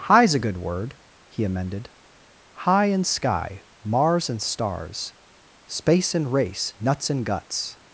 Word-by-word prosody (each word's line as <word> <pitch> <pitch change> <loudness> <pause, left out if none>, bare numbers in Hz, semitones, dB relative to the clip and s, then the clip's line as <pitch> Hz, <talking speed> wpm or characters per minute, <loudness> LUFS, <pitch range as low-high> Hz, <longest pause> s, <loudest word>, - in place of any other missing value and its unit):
"High's 220 -2 +8
a 140 - +3
good 110 -7 -3
word," 90 +8 -6 0.3
he 115 - -4
amended. 95 0 -5 0.6
"High 195 +3 +4
and 190 -2 +1
sky! - - -1 0.2
Mars 150 +9 +2
and 115 -4 -4
stars!" - - -4 0.5
"Space 180 +4 +2
and 155 -7 -1
race, 130 -9 0
nuts 135 +5 0
and 130 -6 -1
guts!" 100 -6 -4
135 Hz, 135 wpm, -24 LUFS, 105-170 Hz, 0.6 s, High's